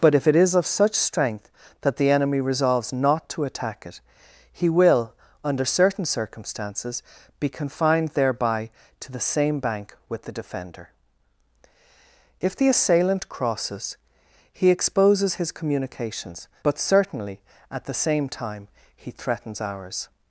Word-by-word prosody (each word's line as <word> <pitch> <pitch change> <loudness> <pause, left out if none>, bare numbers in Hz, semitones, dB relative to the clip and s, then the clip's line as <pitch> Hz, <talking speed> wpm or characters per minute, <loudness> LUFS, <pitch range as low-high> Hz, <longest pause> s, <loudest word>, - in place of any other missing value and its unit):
But 155 -3 +7
if 145 - +2
it 155 - +7
is 180 +2 +6
of 180 - +4
such 210 +1 +3
strength 115 - +1 0.3
that 140 -3 0
the 140 -1 +3
enemy 140 -1 +3
resolves 130 -3 +1
not 140 +5 +1
to 155 - -3
attack 135 - -6
it, - - -14 0.5
he 175 - -1
will, 165 -10 +5 0.3
under 140 -3 -1
certain 185 +7 +3
circumstances, 110 -2 -5 0.4
be 145 - -1
confined 160 +2 0
thereby 120 -5 0 0.3
to - - -12
the 125 - -8
same 150 +2 +1
bank 110 -5 -5
with - - -7
the - - -10
defender. 90 -2 -10 1.5
If 185 +1 -1
the 270 - +3
assailant 190 -6 +4
crosses, 110 -5 -4 0.5
he 185 -1 +4
exposes 195 +1 +4
his 175 -2 -3
communications; 130 - -5 0.2
but 145 -1 +1
certainly, 190 - +1 0.3
at - - -8
the - - -6
same 150 -2 +1
time, 105 -5 -8 0.3
he - - -12
threatens 110 0 -6
ours. 100 -3 -6
140 Hz, 140 wpm, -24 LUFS, 115-170 Hz, 1.5 s, But